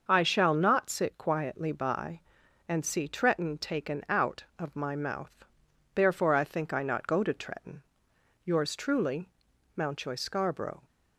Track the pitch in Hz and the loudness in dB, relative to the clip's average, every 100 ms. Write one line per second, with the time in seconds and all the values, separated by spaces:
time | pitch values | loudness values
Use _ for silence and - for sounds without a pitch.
0 | - 190 170 - 175 156 190 262 - - | 4 4 4 4 4 6 4 4 2 -4
1 | 185 - - 156 139 - 160 147 131 - | -4 -2 -2 0 -2 -4 -6 -2 -2 -2
2 | 156 165 _ _ _ _ - 165 - 180 | -6 -12 _ _ _ _ -2 -2 0 -4
3 | 143 - 247 - 170 151 - 160 - 147 | -4 2 2 2 -2 -4 -4 -4 -4 -6
4 | - 196 131 - - - 156 147 143 143 | -2 0 0 -2 -20 -10 -8 -4 -4 -4
5 | 143 139 - _ - _ _ _ _ - | -4 -6 -10 _ -20 _ _ _ _ 2
6 | 190 180 170 143 143 170 151 135 139 120 | 2 4 4 4 2 -4 -2 -2 0 -2
7 | - 165 202 - - - - 143 _ _ | 0 0 2 -2 -8 -12 -12 -18 _ _
8 | _ _ _ _ - 165 151 - - 285 | _ _ _ _ -2 0 0 -4 0 0
9 | 147 143 180 _ _ _ _ - 151 143 | 0 -2 -8 _ _ _ _ -4 -4 -4
10 | 135 127 - 196 190 156 107 - _ _ | -6 -6 -4 -2 -2 -2 -6 -8 _ _
11 | _ | _